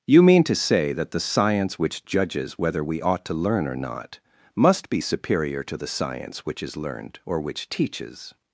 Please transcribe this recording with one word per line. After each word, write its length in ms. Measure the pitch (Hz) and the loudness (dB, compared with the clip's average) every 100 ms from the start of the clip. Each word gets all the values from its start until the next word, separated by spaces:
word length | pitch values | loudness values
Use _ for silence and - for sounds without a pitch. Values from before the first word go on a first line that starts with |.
You 180 | - 151 | 8 8
mean 200 | 180 180 | 10 8
to 100 | 156 | 6
say 380 | 113 - 101 73 | 0 2 2 2
that 180 | 69 78 | -2 -4
the 80 | 85 | -4
science 580 | - - 104 104 95 - | -2 2 2 2 -2 -2
which 280 | 78 - | -4 -4
judges 520 | - 98 92 - 67 - | -2 -2 0 -4 -6 -4
whether 260 | 82 80 | -2 -2
we 180 | 76 80 | -4 -2
ought 220 | 90 92 | -2 -2
to 80 | - | -4
learn 340 | 82 92 110 73 | -2 0 0 -2
or 80 | |
not, 440 | 65 65 60 57 - _ _ _ | -4 -8 -10 -14 -20 _ _ _
must 340 | - 151 190 - | 2 2 2 -2
be 120 | 87 | -4
superior 640 | - - - 87 73 69 | -2 -6 -2 -2 -2 -6
to 120 | 71 80 | -8 -10
the 100 | 71 | -8
science 540 | - 71 64 - - | -6 -6 -6 -12 -10
which 220 | - - | -10 -8
is 140 | 65 78 | -10 -8
learned 440 | 73 58 57 - | -8 -8 -12 -16
or 160 | - 82 | -6 -4
which 280 | 73 - - | -4 -8 -10
teaches 680 | - 156 - 58 62 - _ _ | -4 -4 -4 -14 -14 -20 _ _